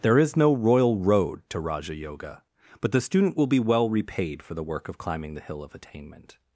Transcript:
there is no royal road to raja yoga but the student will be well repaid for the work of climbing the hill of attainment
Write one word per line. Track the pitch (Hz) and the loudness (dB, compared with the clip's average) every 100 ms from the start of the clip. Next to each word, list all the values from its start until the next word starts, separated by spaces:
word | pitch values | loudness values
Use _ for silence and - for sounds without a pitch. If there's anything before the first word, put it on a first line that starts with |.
there | 113 123 | 6 4
is | 156 | 4
no | 160 151 | 4 2
royal | 135 110 123 123 107 | 4 4 4 4 2
road | 92 104 80 78 _ | 2 2 2 -6 _
to | 87 | -8
raja | 80 76 80 | -6 -6 -8
yoga | 78 76 73 76 - _ _ _ - | -10 -10 -12 -14 -16 _ _ _ -6
but | 113 | -2
the | 127 | -2
student | - 190 196 151 | 0 2 2 2
will | |
be | 139 131 | 2 2
well | 113 117 117 | 2 2 2
repaid | 107 92 - 85 73 | 0 -2 -4 -6 -8
for | - | -10
the | 82 | -10
work | 78 78 - | -6 -8 -8
of | 90 | -10
climbing | - 80 78 | -6 -6 -8
the | 76 | -12
hill | - 76 | -12 -12
of | 73 | -12
attainment | - - 78 73 78 80 _ _ | -18 -18 -18 -18 -20 -20 _ _